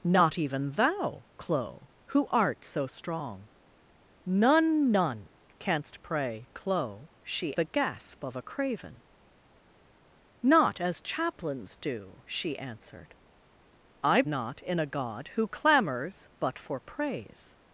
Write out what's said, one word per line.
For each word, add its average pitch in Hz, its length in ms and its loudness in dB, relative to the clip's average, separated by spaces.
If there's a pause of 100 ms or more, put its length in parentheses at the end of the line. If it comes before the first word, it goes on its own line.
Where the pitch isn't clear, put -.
"Not 175 360 6
even 139 320 -2
thou, 277 540 0 (120)
Clo, 123 520 -4 (180)
who 285 240 2
art 196 320 2
so - 240 -2
strong. 123 640 -8 (760)
None 285 680 4
none! 143 380 2 (300)
Canst - 420 -2
pray, 123 540 -4
Clo?" 139 560 -4 (140)
she - 320 -4
the 170 80 2
gasp 160 600 -4
of 127 100 -8
a 131 80 -6
craven. 233 600 -6 (1400)
"Not 269 400 6
as 180 200 0
chaplains 151 760 -4
do," 104 500 -6
she - 320 -4
answered. 110 560 -14 (880)
"I 165 220 6
not 131 380 -4
in 175 180 -2
a 151 60 0
God 123 480 -6
who 220 120 0
clamours 190 840 0 (100)
but 135 180 -2
for 131 220 -6
praise." - 760 -8 (180)